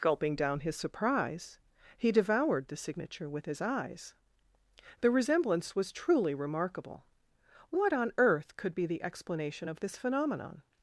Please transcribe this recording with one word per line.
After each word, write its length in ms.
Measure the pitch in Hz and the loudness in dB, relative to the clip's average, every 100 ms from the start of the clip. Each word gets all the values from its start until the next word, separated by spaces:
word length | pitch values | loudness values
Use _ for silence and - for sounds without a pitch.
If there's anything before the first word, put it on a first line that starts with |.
Gulping 340 | 165 147 151 | 2 0 -2
down 260 | 147 143 143 | 0 -2 -2
his 140 | 160 | -4
surprise, 840 | - 160 - 226 269 120 170 - - _ _ - | -4 -8 -2 -2 0 -2 -6 -14 -20 _ _ -20
he 160 | - 233 | -2 2
devoured 580 | 220 196 220 302 151 135 | 4 4 2 2 0 -2
the 80 | 147 | -8
signature 520 | - 160 - - 147 | -8 -8 -10 -10 -8
with 160 | 147 | -6
his 160 | 156 143 | -6 -4
eyes. 540 | 202 262 135 - - _ _ _ _ _ _ - - - | -2 -2 -6 -10 -16 _ _ _ _ _ _ -20 -20 0
The 100 | 240 | 4
resemblance 640 | 254 240 330 262 170 - | 4 4 2 4 0 0
was 160 | 196 190 | -2 -2
truly 420 | - - 320 170 | -4 4 4 4
remarkable. 720 | 139 143 156 185 180 - - _ _ _ _ _ - - | 0 -2 -2 -2 -4 -12 -16 _ _ _ _ _ -20 -4
What 240 | 339 403 | 2 2
on 180 | 285 233 - | 2 0 4
earth 400 | 247 151 - - | 6 6 0 -6
could 160 | 190 | -4
be 140 | 170 165 | -2 -2
the 160 | 165 | 0
explanation 680 | 175 - - 165 151 - 160 | -2 -6 -4 -2 -2 -4 -8
of 140 | 160 | -6
this 160 | 196 - | -6 -4
phenomenon. 680 | 254 269 302 180 - - _ _ | -2 0 0 -2 -6 -12 _ _